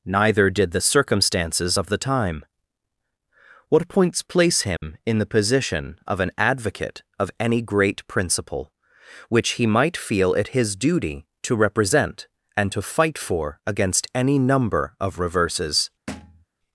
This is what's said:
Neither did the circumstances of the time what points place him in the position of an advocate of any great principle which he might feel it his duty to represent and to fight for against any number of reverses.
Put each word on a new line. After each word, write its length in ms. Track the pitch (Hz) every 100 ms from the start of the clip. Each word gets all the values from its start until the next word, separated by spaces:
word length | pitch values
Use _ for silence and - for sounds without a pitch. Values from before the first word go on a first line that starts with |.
Neither 440 | - 98 107 107 98
did 220 | 92 92
the 100 | 92
circumstances 960 | - 143 - 104 - 95 85 - 87 98
of 120 | 85
the 100 | 101
time 460 | 135 135 98 78 - _ _ _ _ _ _ _ _ _ _ - _
what 180 | 156 170
points 360 | 202 180 -
place 380 | - 180 175 -
him 360 | 101 85 78 78 -
in 140 | 110
the 60 | 101
position 720 | 113 104 131 - 87 67 - -
of 120 | 95
an 120 | 90 -
advocate 680 | 107 131 110 - - - _ -
of 100 | 98 _
any 220 | 117 117
great 440 | 113 101 101 - -
principle 640 | 117 90 - - 69 64 _ _ _ - - -
which 240 | 117 -
he 140 | - 113
might 300 | 107 156 -
feel 380 | - 101 92
it 140 | - 104
his 280 | 131 110 98
duty 500 | 135 175 85 71 _ _
to 120 | - 117
represent 720 | 104 - 104 147 95 - - _ _ -
and 180 | 98
to 100 | 101
fight 360 | - - 160 -
for 420 | - 87 76 - -
against 420 | 104 98 87 -
any 240 | 131 127 143
number 560 | 127 135 113 85 71 _
of 200 | 95 85
reverses. 680 | 87 87 82 - 80 73 - _ - - - _ _ _ _